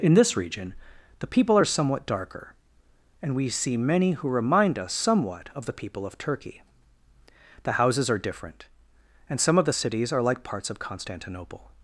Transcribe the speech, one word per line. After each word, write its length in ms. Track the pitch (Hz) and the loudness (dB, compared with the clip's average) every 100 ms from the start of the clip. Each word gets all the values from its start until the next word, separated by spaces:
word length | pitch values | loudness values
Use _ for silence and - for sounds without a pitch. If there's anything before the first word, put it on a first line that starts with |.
In 140 | 165 | 8
this 200 | 180 233 | 8 6
region 380 | - 87 - 92 - - - _ - | 2 -4 -8 -12 -14 -20 -20 _ -12
the 80 | - | 0
people 320 | 247 226 208 | 2 6 4
are 80 | 175 | 4
somewhat 400 | - 143 135 - | 2 0 -2 -2
darker, 480 | 101 92 - - _ _ _ _ _ _ _ | -4 -4 -14 -18 _ _ _ _ _ _ _
and 160 | 156 | -4
we 140 | 131 131 | -2 -2
see 280 | - 139 117 | -2 -2 0
many 340 | 127 180 185 | 2 2 2
who 180 | 151 143 | 0 -2
remind 480 | 127 117 185 202 120 | -2 2 4 2 0
us 160 | 92 | -6
somewhat 560 | - - 220 104 85 - | -2 2 2 0 -6 -14
of 100 | 147 | -10
the 80 | 113 | -10
people 320 | - 104 101 | -8 -10 -8
of 140 | 98 - | -10 -8
Turkey. 420 | - 139 - - _ _ _ _ _ - - _ - - | -6 -6 -8 -18 _ _ _ _ _ -20 -20 _ -20 -8
The 100 | - | -4
houses 340 | - 123 123 123 | 2 2 2 0
are 120 | 107 | -2
different, 480 | 95 - 85 - - _ _ _ _ _ - | -2 -8 -14 -16 -20 _ _ _ _ _ -8
and 140 | 135 | -2
some 160 | - 175 | 4 4
of 80 | |
the 80 | 151 | 4
cities 400 | - 127 110 120 | 0 -2 -2 -2
are 100 | 135 | 0
like 220 | 120 127 | 0 0
parts 260 | - 101 - | -4 -8 -8
of 100 | - | -10
Constantinople. 920 | - 95 - 90 - 92 87 - - - | -10 -10 -10 -10 -10 -12 -12 -16 -18 -20